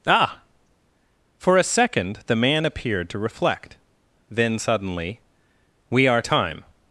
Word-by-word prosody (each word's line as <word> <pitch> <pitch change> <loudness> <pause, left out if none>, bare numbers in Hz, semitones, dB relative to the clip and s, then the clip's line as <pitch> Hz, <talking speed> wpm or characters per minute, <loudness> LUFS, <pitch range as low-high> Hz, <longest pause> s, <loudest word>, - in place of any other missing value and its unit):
"Ah!" - - +4 1.0
For 185 0 +4
a 185 - +6
second 120 - 0
the 120 - +1
man 140 +7 +3
appeared 105 - -3
to 105 - -7
reflect. 110 +2 -3 0.5
Then 115 0 +1
suddenly: 95 -3 -3 0.7
"We 130 +3 +5
are 120 -2 +4
time. 115 - -1
115 Hz, 120 wpm, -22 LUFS, 105-135 Hz, 1.0 s, a